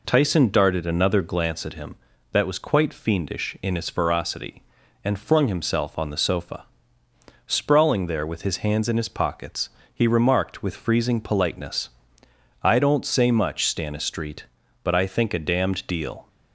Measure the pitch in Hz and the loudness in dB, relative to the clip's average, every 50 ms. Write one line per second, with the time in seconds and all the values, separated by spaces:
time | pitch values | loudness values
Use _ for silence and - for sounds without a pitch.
0 | _ - - 131 147 - - 160 135 104 98 110 98 95 90 90 80 85 82 85 | _ 2 2 4 4 4 4 4 4 6 6 4 4 4 2 2 -2 0 0 2
1 | 92 98 101 101 87 - - 87 82 82 80 - - 80 - 76 76 78 - _ | 2 4 2 2 0 0 -2 -2 -2 -2 -4 -4 -8 -10 -8 -10 -12 -12 -14 _
2 | _ _ _ _ _ _ - 101 95 90 95 - - - - 147 156 - - - | _ _ _ _ _ _ 0 0 0 0 -4 -8 -2 2 2 2 2 0 -4 -4
3 | - 113 104 92 80 - - - - - - - - 98 92 85 - - - - | 0 0 0 0 0 -4 -6 -8 -8 -10 -10 -6 -4 -2 -2 -2 -4 -4 -2 0
4 | 85 85 85 85 85 - - - 60 - - - _ _ _ _ _ _ _ _ | 2 2 2 0 0 -4 -6 -8 -10 -12 -12 -16 _ _ _ _ _ _ _ _
5 | _ 104 104 92 - - 156 156 147 117 95 85 80 - - 80 76 76 - - | _ -4 -4 -4 0 2 2 2 4 2 0 -2 -4 -2 -2 -2 -2 -4 -4 -4
6 | 80 76 73 - - - 92 87 - - - - - _ _ _ _ _ _ _ | -4 -4 -4 -4 -2 0 -2 -2 -4 -8 -14 -14 -14 _ _ _ _ _ _ _
7 | _ _ _ _ _ - _ _ _ - - - - - 147 151 160 156 123 98 | _ _ _ _ _ -20 _ _ _ -6 -6 -6 0 2 4 4 4 4 2 0
8 | 90 82 82 76 76 80 82 - - 101 90 - - 107 107 110 107 120 113 117 | 0 -2 -2 -2 -2 -4 -6 -4 -4 -4 -4 -2 -2 0 0 0 0 0 0 -2
9 | 113 - _ - 82 76 71 - - - _ - - - _ - - _ _ - | -2 -4 _ -2 -2 -2 -2 -8 -14 -12 _ -8 -10 -10 _ -20 -20 _ _ 0
10 | 117 113 117 117 117 127 131 104 85 - - - - 98 - - - - 113 120 | 2 4 4 4 4 4 4 2 0 -2 -8 -6 -6 -6 -6 -4 -2 0 0 2
11 | 113 123 120 113 - - 110 98 92 85 - - 71 69 - - - - _ _ | 2 0 -2 -2 -2 0 0 2 2 0 -2 -8 -12 -8 -8 -8 -8 -10 _ _
12 | _ _ _ _ - _ _ _ _ _ _ _ - 92 107 123 139 143 147 139 | _ _ _ _ -20 _ _ _ _ _ _ _ 2 2 4 4 4 2 2 0
13 | - - - 131 123 123 120 113 95 76 73 - - - - - 80 76 73 73 | -2 -2 0 2 2 4 4 2 2 0 -2 -4 -4 -4 -2 -4 -6 -6 -6 -6
14 | - - - - 80 76 73 - - _ _ _ _ _ _ _ _ 87 85 90 | -8 -6 -6 -6 -8 -8 -8 -12 -16 _ _ _ _ _ _ _ _ 0 2 2
15 | 95 95 - - 117 110 - 87 78 82 87 90 92 95 95 - - - 90 82 | 0 0 0 -2 0 0 -2 -4 -2 -2 0 0 0 0 -2 -4 -4 -6 -4 -4
16 | 76 62 52 - - _ _ _ _ _ | -4 -6 -8 -10 -16 _ _ _ _ _